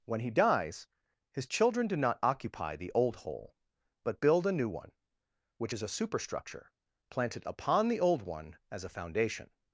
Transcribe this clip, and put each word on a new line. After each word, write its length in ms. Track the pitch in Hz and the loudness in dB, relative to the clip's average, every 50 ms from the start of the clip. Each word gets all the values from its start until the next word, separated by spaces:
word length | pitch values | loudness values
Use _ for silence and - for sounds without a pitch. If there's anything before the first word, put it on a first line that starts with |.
| _ | _
When 160 | - 113 110 | -2 -2 -2
he 100 | 120 123 | -2 2
dies 560 | 110 170 202 233 165 107 85 78 101 - - _ _ _ _ _ _ _ _ _ | 4 4 6 6 4 2 2 -2 -8 -12 -16 _ _ _ _ _ _ _ _ _
his 160 | _ 139 131 | _ -8 -6
children 400 | - - - 214 247 220 240 240 | -4 2 4 4 4 4 2 -2
do 80 | 202 196 | 0 0
not 220 | 151 135 120 - - - | 2 2 2 2 2 2
occupy 520 | 123 139 - - 113 - - 87 76 78 | 0 0 0 -6 -10 -6 -6 -6 -6 -4
the 160 | 76 90 90 - | -6 -8 0 4
old 240 | 113 123 123 113 | 4 4 4 0
hole, 380 | - - - 71 52 - - _ _ _ _ _ _ _ _ _ _ _ | -4 -8 -8 -8 -8 -12 -16 _ _ _ _ _ _ _ _ _ _ _
but 160 | 117 107 _ | -4 -2 _
build 280 | - 147 160 180 175 | 4 4 4 6 4
a 40 | 196 | 2
new 160 | 190 156 123 | 0 2 0
one, 240 | 107 87 - - - _ _ _ _ _ _ _ _ _ _ _ _ _ | -2 -2 -8 -10 -14 _ _ _ _ _ _ _ _ _ _ _ _ _
which 160 | _ 117 107 123 | _ -4 -4 -4
is 80 | 101 | -6
a 60 | 110 | -6
superstructure 840 | 101 - - 220 220 - 113 - - - - - - - - - _ _ _ _ _ _ _ _ _ | -6 -4 -4 -4 -2 -2 -4 -4 -4 -6 -6 -6 -8 -14 -14 -16 _ _ _ _ _ _ _ _ _
planted 360 | - 131 123 113 - 95 - | -4 -2 -2 -2 -4 -8 -10
upon 420 | - 101 - - 143 156 196 220 | -10 -10 -6 -2 2 2 2 2
the 120 | 233 240 - | 2 2 2
old 220 | 180 175 175 135 | 2 2 2 2
one 360 | 98 92 82 78 78 78 80 _ _ _ | -2 -8 -10 -10 -10 -14 -16 _ _ _
as 120 | - 98 90 | -10 -10 -10
a 60 | 87 | -8
foundation. 600 | - 101 87 85 80 107 113 107 - - - _ _ _ _ _ | -8 -8 -10 -2 0 0 0 0 0 -8 -12 _ _ _ _ _